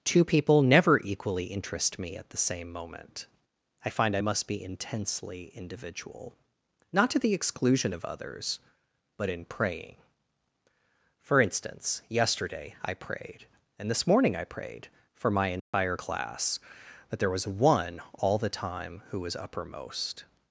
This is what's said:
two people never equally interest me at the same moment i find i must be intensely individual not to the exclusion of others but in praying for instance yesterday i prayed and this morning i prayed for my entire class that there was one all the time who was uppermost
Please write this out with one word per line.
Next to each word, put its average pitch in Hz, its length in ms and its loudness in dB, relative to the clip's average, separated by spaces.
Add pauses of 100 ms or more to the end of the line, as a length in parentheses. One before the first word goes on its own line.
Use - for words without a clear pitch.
two 175 220 6
people 151 360 6
never 139 400 8
equally 98 440 -2
interest 90 540 -4
me 87 180 -6
at 90 140 -14
the - 60 -6
same 85 340 -4
moment 85 560 -12 (580)
i 113 40 -2
find 110 260 2
i 98 60 2
must 104 280 0
be 101 140 -4
intensely 92 920 -8
individual - 800 -12 (580)
not 202 200 4
to 277 80 2
the 214 140 2
exclusion 127 600 2
of 80 100 -8
others - 560 -8 (580)
but 98 120 0
in 85 140 -6
praying 82 520 -4 (1300)
for 139 180 6
instance - 680 0
yesterday 95 760 -2
i 92 100 -6
prayed - 520 -12 (320)
and 104 120 -4
this - 180 0
morning 185 280 6
i 85 80 -4
prayed - 440 -10 (260)
for - 160 -2
my 98 180 2
entire 92 500 -2
class - 640 -6 (500)
that 113 100 -6
there 113 120 2
was 92 160 -2
one 98 540 2 (140)
all 101 240 2
the 110 100 0
time 87 600 -6
who 101 100 -6
was 87 160 -6
uppermost - 920 -10 (260)